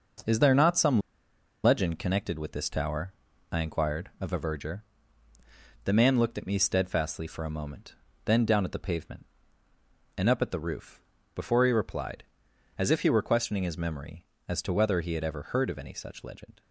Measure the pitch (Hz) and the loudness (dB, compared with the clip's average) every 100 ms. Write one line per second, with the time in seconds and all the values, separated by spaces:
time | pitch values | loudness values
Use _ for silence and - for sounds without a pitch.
0 | _ - - 113 143 131 160 175 151 120 | _ -10 -2 4 6 6 4 4 2 2
1 | - _ _ _ _ _ - 131 87 80 | 0 _ _ _ _ _ 4 4 0 -2
2 | 87 95 - 78 76 71 - - 76 76 | 0 0 -2 -4 -6 -6 -4 -2 -2 -2
3 | 90 _ _ _ _ 85 80 80 76 76 | -6 _ _ _ _ -2 -2 0 0 -2
4 | 90 _ 92 82 80 78 78 95 - _ | -6 _ -4 -2 -2 -4 -6 -8 -12 _
5 | _ _ _ - - - - - - 104 | _ _ _ -20 -20 -20 -20 -8 2 4
6 | 123 127 117 - 95 98 - 92 90 85 | 4 4 2 -2 -4 -2 2 0 0 -2
7 | 78 - 80 - 80 78 73 71 - - | -2 -6 -8 -6 -6 -4 -6 -10 -16 -20
8 | _ _ - 113 113 107 92 - - 85 | _ _ 2 2 4 2 2 -4 -2 -4
9 | - - - _ _ _ _ _ _ _ | -4 -16 -16 _ _ _ _ _ _ _
10 | _ - 98 127 - 85 82 76 - - | _ -2 0 2 0 -2 -4 -6 -10 -20
11 | _ _ _ - - 120 127 117 - 76 | _ _ _ -10 0 2 4 2 0 -6
12 | 65 - - _ _ _ _ - 95 156 | -8 -10 -16 _ _ _ _ -4 0 2
13 | 160 113 - 117 - 101 92 82 85 73 | 4 2 2 0 0 -2 -2 -2 -4 -4
14 | 73 85 _ _ - 90 - 92 107 90 | -10 -14 _ _ -6 -6 0 0 2 2
15 | 85 80 78 76 - 127 123 73 69 - | 0 -2 -2 -4 -4 -2 -2 -4 -10 -12
16 | - - 62 - - - _ | -12 -12 -14 -14 -18 -20 _